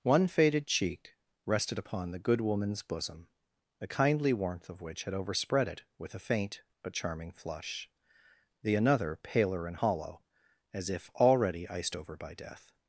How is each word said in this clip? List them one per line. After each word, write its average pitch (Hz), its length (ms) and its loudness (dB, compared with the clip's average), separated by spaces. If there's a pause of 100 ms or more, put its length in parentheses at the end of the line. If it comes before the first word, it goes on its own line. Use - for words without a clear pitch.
One 156 240 6
faded 151 380 4
cheek - 500 -2 (300)
rested 104 320 0
upon 92 340 -6
the 90 80 -8
good 117 220 2
woman's 104 400 0
bosom, 80 480 -8 (500)
the - 80 -8
kindly 143 460 2
warmth 90 360 -4
of 90 120 -14
which 80 220 -8
had 98 100 -4
overspread 98 540 0
it 82 160 -10 (140)
with - 180 -10
a - 40 -10
faint, 104 420 -4 (220)
but 90 100 -8
charming 82 380 -6
flush; - 600 -10 (720)
the 107 120 2
another 104 460 2
paler 92 460 0
and 87 100 -8
hollow, 85 460 -2 (520)
as 95 160 -6
if 92 260 -6
already 107 540 4
iced 87 280 -6
over 80 220 -10
by 76 180 -12
death. - 400 -16 (140)